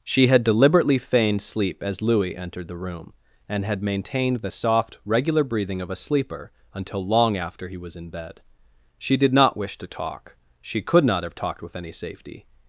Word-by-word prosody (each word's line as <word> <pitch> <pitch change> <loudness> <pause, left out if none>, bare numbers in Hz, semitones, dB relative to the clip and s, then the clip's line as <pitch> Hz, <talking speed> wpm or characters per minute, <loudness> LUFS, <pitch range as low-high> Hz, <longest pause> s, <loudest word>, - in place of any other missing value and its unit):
She 130 -1 +5
had 125 -1 +6
deliberately 135 +6 +5
feigned 110 -5 +1
sleep 100 -2 -3
as 100 -1 -5
Louis 110 -4 +1
entered 90 -1 -10
the 90 - -10
room, 85 -2 -10 0.3
and 100 -1 -3
had 105 -2 -3
maintained 125 +6 -1
the 100 -4 -7
soft, 115 +2 0
regular 145 +8 +2
breathing 100 -7 -4
of 90 - -9
a 95 - -5
sleeper 135 +8 -3 0.2
until 95 0 -6
long 110 0 +3
after 90 0 -7
he 90 0 -11
was 90 -1 -12
in 85 0 -12
bed. 80 0 -12 0.6
She 135 - +1
did 135 -1 +3
not 135 -5 +6
wish 100 -1 -6
to - - -12
talk; - - -9 0.3
she 110 - -4
could 175 -1 +5
not 95 -9 +2
have 85 - -9
talked - - -6
with - - -13
any 85 -2 -9
safety. - - -10
105 Hz, 195 wpm, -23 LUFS, 90-125 Hz, 0.6 s, had